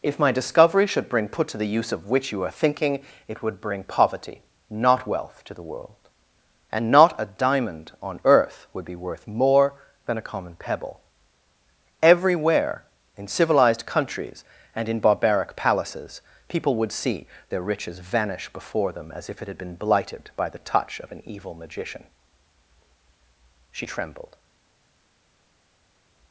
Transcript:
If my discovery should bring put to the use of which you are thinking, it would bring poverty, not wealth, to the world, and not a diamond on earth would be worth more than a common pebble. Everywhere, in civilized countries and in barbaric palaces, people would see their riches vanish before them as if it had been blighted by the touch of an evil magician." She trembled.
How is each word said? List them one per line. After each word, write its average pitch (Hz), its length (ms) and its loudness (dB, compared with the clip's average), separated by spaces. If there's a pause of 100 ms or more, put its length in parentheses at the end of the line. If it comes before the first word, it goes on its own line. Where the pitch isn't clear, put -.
If 143 140 -2
my 143 140 4
discovery 165 560 6
should 135 220 -2
bring 110 180 2
put 156 220 -2
to - 80 -10
the 107 100 -2
use 110 240 -2
of 90 160 -6
which 135 240 0
you 98 120 -4
are 80 80 -4
thinking, 143 500 0 (260)
it - 160 -10
would 107 180 -4
bring 101 220 -6
poverty, - 580 0 (280)
not 120 380 2
wealth, - 380 -6
to - 100 -16
the 87 80 -14
world, 78 340 -12 (760)
and 113 180 -2
not 147 280 6
a 110 80 -4
diamond 104 680 -2 (100)
on 92 220 -8
earth 127 500 4
would 92 120 -6
be 90 100 -8
worth 87 320 -10
more 135 460 2 (320)
than 113 120 -4
a 110 40 -8
common 90 340 -10
pebble. - 460 -8 (1000)
Everywhere, 165 800 4 (340)
in 101 100 -12
civilized 139 600 4
countries - 560 -4 (320)
and 113 120 -4
in 113 120 -2
barbaric 104 560 2
palaces, 90 680 -2 (260)
people 147 280 0
would 110 160 0
see - 340 -4 (240)
their 95 120 -2
riches 92 360 -4
vanish 95 560 -4
before 98 380 -4
them 80 200 -12
as 82 180 -12
if 98 120 -12
it - 60 -8
had 92 100 -10
been 90 180 -10
blighted 101 600 0
by 87 120 -2
the - 120 -12
touch - 400 -4
of - 120 -16
an - 140 -14
evil 95 300 -12
magician." - 500 -12 (1700)
She - 160 -10
trembled. - 500 -10 (1900)